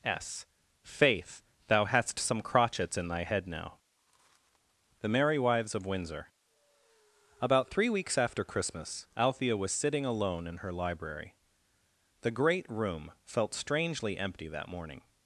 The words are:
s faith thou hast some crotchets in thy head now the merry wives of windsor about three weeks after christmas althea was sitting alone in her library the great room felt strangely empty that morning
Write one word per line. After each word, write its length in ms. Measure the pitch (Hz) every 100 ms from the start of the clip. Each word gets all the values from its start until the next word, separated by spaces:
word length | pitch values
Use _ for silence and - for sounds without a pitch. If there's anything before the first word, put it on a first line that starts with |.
s 440 | 120 85 - - - _ _ _
faith 600 | - - 147 98 - - _ _ -
thou 180 | 107
hast 320 | 101 123 - -
some 240 | - 113
crotchets 560 | - 127 120 - 87 -
in 100 | 87
thy 160 | 85
head 240 | 85 104 90
now 300 | 80 82 - _ _ _ _ _ _ _ _ _ _ _ _
the 80 | 107
merry 280 | 120 147 151
wives 380 | 123 117 107
of 100 | 107
windsor 460 | 95 95 85 76 - _ _ _ _ _ _ _ _ _ _ -
about 300 | 123 131 127
three 200 | - 233
weeks 280 | 202 - -
after 260 | 120 -
christmas 640 | 98 104 - - - - -
althea 400 | - 127 127 127
was 160 | 107 95
sitting 340 | - 147 143
alone 420 | 135 113 101 85 85
in 100 | 87
her 140 | 95
library 640 | 87 87 82 80 76 - _ _ _ _ _ _ _ _ _
the 100 | 117
great 360 | 113 151 180 -
room 420 | 110 104 82 76 -
felt 280 | - - 110
strangely 640 | - - 147 170 151 110 92
empty 300 | 98 - 80
that 220 | 76 -
morning 340 | 87 80 67 _ _